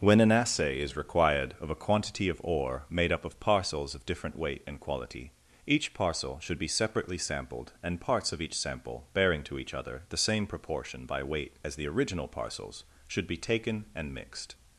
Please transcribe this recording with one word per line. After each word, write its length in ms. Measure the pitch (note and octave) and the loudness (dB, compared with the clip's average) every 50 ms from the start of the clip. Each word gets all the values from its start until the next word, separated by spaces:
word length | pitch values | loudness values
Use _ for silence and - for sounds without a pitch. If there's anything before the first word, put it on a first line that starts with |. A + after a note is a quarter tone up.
When 180 | G2 G#2 G#2 A2 | 10 10 10 10
an 120 | A2+ A2 | 10 10
assay 480 | A2 A#2 A#2+ - - - E2 C#2+ C2+ C2+ | 8 6 4 2 0 2 2 0 0 -2
is 180 | D2 C#2 - | -4 -2 -4
required 560 | D2+ D2 - - E2+ D#2+ D#2 D2 C#2+ C2+ B1+ - - | -6 -8 0 6 6 6 8 6 4 0 -2 -6 -10
of 80 | D2+ D2+ | -6 -6
a 60 | D#2 | -6
quantity 520 | - - - G#2 G#2+ G#2 - - - G2+ | -4 2 2 2 2 2 -2 -4 0 0
of 140 | F#2 D#2+ - - | 0 0 -2 -2
ore 440 | E2+ E2+ D2 C2+ B1+ B1+ C2 C2+ - | 0 0 0 0 -2 -4 -6 -8 -4
made 220 | E2 F2 E2+ E2 | 0 2 2 2
up 120 | E2 D#2+ - | 2 0 -2
of 160 | - - - | -8 -10 -2
parcels 540 | - A2 G#2 G2 F#2 - - D2 C#2+ C#2+ - | 2 4 4 4 4 0 -4 -4 -4 -6 -8
of 100 | C#2 - | -10 -6
different 320 | - F2 - - D#2 - | -6 -6 -4 -4 -8 -6
weight 280 | - D#2+ D2 C#2 - - | -4 -4 -4 -4 -6 -8
and 140 | C#2+ C#2+ C2+ | -12 -12 -8
quality, 520 | - - C#2+ B1+ B1 - - A#1 B1 D2 _ _ _ _ - - - | -4 -4 -4 -4 -4 -8 -10 -14 -14 -14 _ _ _ _ -20 -18 -2
each 260 | - C#3+ D3+ - - - | 0 0 0 0 -4 -2
parcel 460 | - G#2 F2 D#2+ - - C2+ C2 D#2 | 0 0 0 0 -2 -6 -6 -8 -8
should 180 | - - F2 | -6 -6 -4
be 100 | - E2 | -4 -2
separately 520 | D2+ - - A2 G#2+ - A2+ - - F#2 E2+ | -2 0 0 0 0 0 -4 -2 -2 -6 -4
sampled 540 | - - D#2 C#2 C2+ - - A#1+ B1+ - - - - | -4 -4 -4 -4 -4 -6 -10 -10 -10 -12 -16 -8 -4
and 180 | E2+ F2 E2 | -4 -4 -2
parts 320 | - - B2+ G#2+ - - - | 0 0 0 0 0 -2 -4
of 80 | D#2 | -4
each 160 | D#2+ D#2 - | -6 -4 -4
sample, 480 | - - D2+ C2 B1+ - A#1+ A#1+ B1 - - - | -4 -4 -4 -6 -8 -8 -10 -12 -12 -14 -2 2
bearing 300 | G2 F#2+ F#2 E2 D2 | 4 4 4 4 2
to 160 | C2+ - C#2+ C2+ | -2 -6 -6 -8
each 160 | B1+ - - | -6 -6 -8
other 300 | C2+ B1 B1+ B1 C2 - - | -8 -6 -8 -10 -12 -10 -6
the 80 | - | -2
same 300 | - - - G#2+ G#2+ G2+ | 0 0 2 2 0 0
proportion 580 | - - D#2+ - - D#2+ C2+ B1 - - B1+ B1+ | -4 -6 -10 -6 -4 -4 -4 -4 -8 -12 -12 -6
by 180 | B1+ C#2 C2+ | -4 -4 -2
weight 360 | C#2 C#2 D#2 D2+ C#2 - - - | -2 -2 -2 -2 -2 -4 -10 -10
as 140 | - D2 C#2+ | -10 -8 -6
the 100 | D2+ D2 | -4 -4
original 420 | C#2+ D#2 A#2 C#3+ - G2 E2 C2+ A#1+ | -2 0 0 0 0 -2 -4 -4 -4
parcels, 580 | - - A#1 A1 - - G1+ G1+ - - - - - - - - | -6 -6 -6 -6 -8 -10 -10 -12 -12 -16 -18 -20 -20 -20 -16 -4
should 200 | - G#2+ F2+ F2 | -4 -4 -2 -2
be 80 | F2 | -6
taken 480 | D#2+ - - A#2 A2+ A2+ A2+ A2 G#2+ G#2+ - - | -6 0 0 0 0 2 -2 -4 -4 -6 -8 -8
and 200 | E2 D#2 C#2+ C2+ | -8 -6 -6 -8
mixed. 400 | - - - - - - - - _ - - _ | -10 -12 -12 -12 -12 -12 -12 -16 _ -20 -20 _